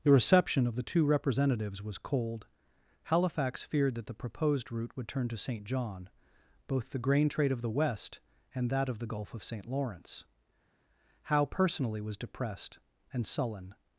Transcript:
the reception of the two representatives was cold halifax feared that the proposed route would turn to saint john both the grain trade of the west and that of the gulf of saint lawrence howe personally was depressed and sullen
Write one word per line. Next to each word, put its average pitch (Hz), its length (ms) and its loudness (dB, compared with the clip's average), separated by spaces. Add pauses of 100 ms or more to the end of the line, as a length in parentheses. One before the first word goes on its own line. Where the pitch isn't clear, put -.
the 147 80 8
reception 139 540 6
of 117 100 -2
the 123 80 -2
two 160 220 2
representatives 123 760 0
was 104 160 -6
cold 113 480 -4 (560)
halifax 165 580 0
feared 139 340 2
that 113 120 -6
the 113 80 -8
proposed 143 560 -2
route 117 260 -4
would 120 100 -6
turn 127 200 -2
to 113 100 -2
saint 107 260 -4
john 104 460 -4 (580)
both 131 240 -2
the 131 80 -4
grain 139 280 4
trade 143 240 2
of 123 100 -2
the 117 80 0
west 123 520 -2 (340)
and 123 140 0
that 135 180 2
of 117 120 -4
the 113 80 -4
gulf 107 280 -6
of 110 100 -8
saint 107 220 -6
lawrence 123 600 -6 (1000)
howe 147 220 2
personally 127 560 -2
was 107 160 -4
depressed - 640 -8 (340)
and 120 140 -2
sullen 101 480 -6 (240)